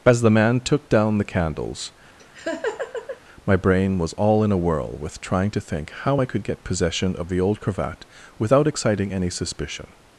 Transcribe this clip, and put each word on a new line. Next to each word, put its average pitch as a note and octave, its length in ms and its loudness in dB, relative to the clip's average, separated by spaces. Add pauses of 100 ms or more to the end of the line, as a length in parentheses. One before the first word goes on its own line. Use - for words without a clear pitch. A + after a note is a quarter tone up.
As A#2+ 180 6
the A2+ 100 6
man A2+ 300 4
took - 280 0
down G#2+ 300 4
the G2+ 140 -4
candles, C#2+ 580 -4 (1500)
my G2 100 4
brain F#2+ 420 2
was E2 160 -2
all G#2+ 300 2
in G#2 80 2
a F#2+ 60 2
whirl D2 400 -2
with D2 240 -10
trying G2 300 -2
to G#2 100 -4
think D#2 280 -8
how C#3 320 -2
I B2+ 60 2
could A2 180 -4
get - 220 -8
possession F#2 540 -2
of E2+ 100 -8
the F2+ 120 0
old G2+ 200 0
cravat D#2+ 480 -6 (320)
without C3 300 4
exciting G2 440 0
any F#2 180 0
suspicion. - 580 -8 (300)